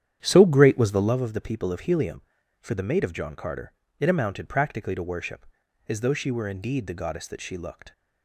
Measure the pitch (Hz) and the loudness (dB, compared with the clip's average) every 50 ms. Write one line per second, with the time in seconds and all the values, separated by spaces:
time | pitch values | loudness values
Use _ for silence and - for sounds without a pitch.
0 | _ _ _ _ - - - 170 208 180 139 135 143 139 - - 120 101 104 98 | _ _ _ _ -6 6 8 8 8 10 10 8 8 8 8 6 0 2 2 2
1 | 98 107 123 127 127 113 107 104 - - 110 110 - 92 90 - - - 175 160 | 2 2 0 -2 -4 -6 -6 -8 -8 -8 -8 -6 -4 -6 -6 -4 -2 -2 0 0
2 | 120 82 69 65 _ _ _ _ _ _ _ _ _ - 117 95 92 104 147 196 | 0 -4 -6 -12 _ _ _ _ _ _ _ _ _ -8 -6 -6 -4 -2 -2 -2
3 | 151 92 82 - 80 76 73 - - 87 71 64 60 - _ _ _ _ _ _ | -2 -2 -6 -8 -8 -8 -10 -10 -10 -8 -8 -8 -10 -14 _ _ _ _ _ _
4 | 143 160 185 160 117 101 90 - 90 - - 135 143 143 - 117 - - 95 92 | 0 0 0 0 -2 -4 -6 -8 -14 -4 -2 -2 -2 -2 -4 -8 -6 -6 -6 -6
5 | 85 87 90 87 - - - - - - _ _ _ _ _ _ _ - 113 104 | -6 -6 -6 -6 -6 -10 -12 -14 -18 -20 _ _ _ _ _ _ _ -8 -6 -2
6 | 113 127 147 - - 143 123 117 110 101 98 92 95 117 139 135 104 90 87 - | 0 0 0 0 -2 -4 -4 -2 -4 -4 -6 -6 -6 -4 -4 -4 -4 -6 -8 -6
7 | 87 82 78 - - - - - - - 95 87 85 80 - _ - - _ _ | -6 -6 -6 -8 -12 -12 -14 -14 -10 -10 -10 -10 -10 -12 -14 _ -20 -20 _ _
8 | _ _ _ _ | _ _ _ _